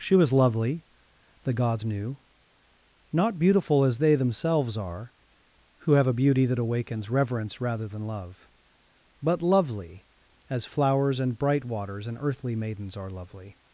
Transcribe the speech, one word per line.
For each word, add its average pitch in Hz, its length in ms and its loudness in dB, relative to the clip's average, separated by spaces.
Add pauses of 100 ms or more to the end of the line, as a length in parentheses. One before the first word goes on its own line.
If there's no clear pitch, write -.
She - 140 2
was 156 180 6
lovely, 127 500 2 (600)
the 131 100 -2
gods 117 320 0
knew; 110 320 -4 (960)
not 185 260 0
beautiful 160 460 4
as 123 140 2
they 151 180 4
themselves 131 640 0
are, 98 340 -8 (680)
who 156 120 0
have 139 160 6
a 127 60 2
beauty 131 320 4
that 123 120 0
awakens 117 520 -4
reverence 120 500 -2
rather 117 260 -4
than 107 220 -8
love, 95 400 -10 (760)
but 165 200 0
lovely, 120 640 0 (440)
as 123 140 -2
flowers 139 560 0
and 127 180 -2
bright 143 280 0
waters 101 420 -8
and 117 140 -8
earthly 127 340 -4
maidens 104 400 -6
are 95 140 -10
lovely. 92 480 -14 (160)